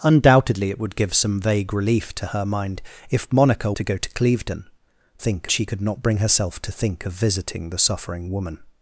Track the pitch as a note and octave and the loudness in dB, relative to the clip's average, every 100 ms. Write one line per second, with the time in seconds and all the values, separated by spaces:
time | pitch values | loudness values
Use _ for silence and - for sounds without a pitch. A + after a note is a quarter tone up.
0 | D#3 D#3 C3+ C3 - G2 G2 G2+ G#2+ - | 6 8 8 6 4 -2 -2 -4 -6 -2
1 | G2+ - G#2 G2+ G2+ G#2 F#2 G2+ G2+ A#2 | 0 0 0 0 0 0 0 -2 0 0
2 | - - F#2+ G#2 G2+ G2+ G2 F#2 - - | -2 -10 -6 -4 -2 -2 -4 -8 -12 -20
3 | - B2 - B2+ C#3 A2+ G#2+ G2+ - F#2+ | -4 -4 2 4 4 4 0 -2 -2 -4
4 | - - B2 A#2+ - F2 - _ _ _ | -6 0 2 2 -2 -10 -12 _ _ _
5 | _ _ A2+ F#2 - - G#2+ G2 G#2 G#2 | _ _ -4 -4 -4 -4 -2 -2 -4 0
6 | A#2 G#2 G#2+ - F#2+ - - - A2+ F2 | 0 2 2 0 -2 -6 -12 -4 -4 -4
7 | F#2+ F2+ A2+ F#2+ - - E2+ F2 - F#2+ | -8 -2 0 0 -6 -10 -8 -2 -2 -2
8 | - F2 F2+ F#2+ F2+ D#2 - _ | -6 -8 -6 -4 -6 -10 -16 _